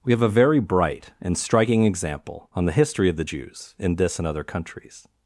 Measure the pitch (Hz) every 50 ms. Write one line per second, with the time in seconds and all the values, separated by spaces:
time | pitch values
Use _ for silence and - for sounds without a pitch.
0 | _ 123 120 113 120 110 101 117 123 143 156 143 107 87 92 90 87 78 - -
1 | - - _ _ - 92 87 - - - - 113 113 117 117 113 110 107 90 87
2 | - 80 73 73 _ - - - - _ _ 92 87 87 82 - 151 - - -
3 | 98 92 82 78 78 - - 71 62 - - - - - _ - 95 90 87 82
4 | 92 85 - - 85 80 76 76 73 - - 87 82 - - - - - - -
5 | _ _ _ _ _